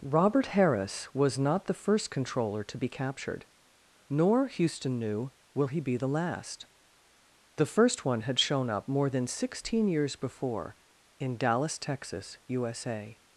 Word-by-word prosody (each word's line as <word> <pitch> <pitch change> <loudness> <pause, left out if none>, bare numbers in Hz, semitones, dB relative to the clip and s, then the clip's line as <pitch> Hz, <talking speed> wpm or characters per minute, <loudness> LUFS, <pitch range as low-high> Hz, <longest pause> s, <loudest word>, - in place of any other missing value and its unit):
Robert 190 - +4
Harris 150 - +2
was 135 -1 +3
not 150 +8 +2
the 195 - -1
first 210 +4 +1
Controller 120 -6 -2
to - - -10
be 125 - -2
captured, 135 +1 -6 0.6
nor, 200 - +5
Houston 155 - -1
knew, 115 +3 -3 0.2
will 140 +1 +2
he 165 +6 -2
be 125 -5 -1
the 130 - -2
last. 160 +4 -3 0.9
The 155 - +4
first 235 - +4
one 120 -4 +1
had 130 +1 -3
shown 135 -4 +4
up 100 +1 -3
more 140 +1 +2
than 130 -2 0
sixteen 225 - -1
years 150 -6 +1
before, 130 -3 -5 0.4
in 130 -2 -4
Dallas, 125 +7 +1
Texas, 140 -2 -7
U 125 -2 -2
S 115 +2 -7
A. 110 -1 -7
135 Hz, 155 wpm, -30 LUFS, 125-165 Hz, 0.9 s, nor